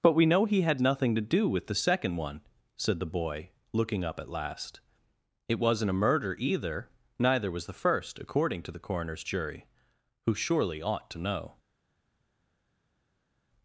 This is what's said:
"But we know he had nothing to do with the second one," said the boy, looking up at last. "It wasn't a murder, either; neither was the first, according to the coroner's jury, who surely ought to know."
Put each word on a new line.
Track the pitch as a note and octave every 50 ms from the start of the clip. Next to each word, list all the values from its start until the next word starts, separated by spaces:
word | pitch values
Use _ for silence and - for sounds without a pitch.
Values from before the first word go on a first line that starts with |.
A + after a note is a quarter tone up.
| -
"But | E3+ D3
we | D#3+ E3
know | D#3+ E3 F#3+ A3
he | G#3 G#3 F#3+
had | E3+ D#3+ D3+ B2+
nothing | B2+ C3 C#3 - C3+ A#2+ A2
to | A2+
do | G#2+ A2+ - G3+ A3+
with | D#3+ G2+ F2+ -
the | - G#2
second | - - - F3+ - - G2 F2
one," | E2+ D#2 C#2+ D2 D2+ _ - _ _ _ _ _
said | - - - G2 D#2+
the | E2+ D#2+ F2
boy, | F2 E2 D#2+ D2 D#2 E2 F2+ _ _ _ _
looking | - A2 A2+ G#2+ A2 F#2+ F2+
up | E2 - -
at | C#2+ -
last. | E2 D#2+ D2 D2 D2 - - - - - _ _ _ _ _ _ _ _ _ _ _ _ _
"It | - A#2 F#2
wasn't | A#2 A#2 A#2 G#2 G#2+ G2
a | F#2+ F#2+
murder, | G2+ A#2 D3+ D3+ A#2+ G2 F2 F2
either; | A#2 D3+ F#3+ D3+ G#2 E2+ D2+ E2+ A2+ - _ _ _ _ _ -
neither | A#2+ B2+ C3 B2+ G#2 F#2+
was | E2+ F2 -
the | - F2+ -
first, | - F3+ D#3+ G2 - - -
according | - - - - C#3 D#3+ D#3 A2+ F2 -
to | -
the | E2 F2
coroner's | - - F#2+ F2 E2+ E2 D#2+ - -
jury, | - - F#2 D#2+ D2+ C#2+ - - _ _ _ _ _ _ _ _ _ _ _ _
who | A#2 G#2+
surely | - - - E3+ D#3+ A#2 F2+ D#2+ D#2
ought | D#2+ G2+ G#2+ - - _
to | - E2
know." | F2 G2+ G2 E2 - - - _ _ _ _ _ _ _ _ _ _ _ _ _ _ _ _ _ _ _ _ _ _ _ _ _ _ _ _ _ _ _ _ _ _ _ _ _ _ _ _ _